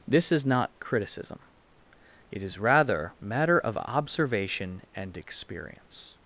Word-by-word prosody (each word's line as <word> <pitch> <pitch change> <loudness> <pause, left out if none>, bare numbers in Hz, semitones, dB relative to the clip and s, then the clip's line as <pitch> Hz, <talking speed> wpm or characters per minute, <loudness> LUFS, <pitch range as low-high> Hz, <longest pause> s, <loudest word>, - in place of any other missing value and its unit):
This 165 +5 +5
is 155 -4 +3
not 125 -2 +2
criticism, - - -3 0.9
it 100 - -9
is 95 -1 -8
rather 115 - +4
matter 155 +11 +3
of 115 - -1
observation 115 - -2
and 95 -1 -10
experience. - - -9
120 Hz, 115 wpm, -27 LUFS, 95-150 Hz, 0.9 s, This